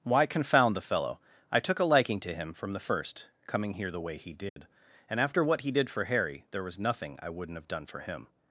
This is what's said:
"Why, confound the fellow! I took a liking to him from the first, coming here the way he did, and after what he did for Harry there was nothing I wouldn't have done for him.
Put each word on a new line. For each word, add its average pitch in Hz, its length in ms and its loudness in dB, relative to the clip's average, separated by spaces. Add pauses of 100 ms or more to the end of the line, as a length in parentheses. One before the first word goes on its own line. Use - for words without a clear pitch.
"Why, 127 220 4
confound 139 500 4
the 92 60 -2
fellow! 73 380 -2 (320)
I 120 80 4
took 185 180 0
a 185 80 2
liking 131 360 6
to 90 120 -6
him 80 200 -6
from 98 200 -6
the 107 60 -6
first, - 500 -4 (160)
coming 104 300 -2
here 95 160 -6
the 85 100 -6
way 82 160 -6
he 85 160 -12
did, - 320 -10 (420)
and 113 120 -2
after 143 240 2
what 156 180 2
he 135 80 -4
did 131 220 2
for 104 140 -2
Harry 95 440 -2
there 98 140 -6
was 90 160 -8
nothing 101 420 -4
I 85 80 -8
wouldn't 85 280 -8
have 80 100 -14
done 78 180 -8
for - 140 -12
him. 71 280 -10 (240)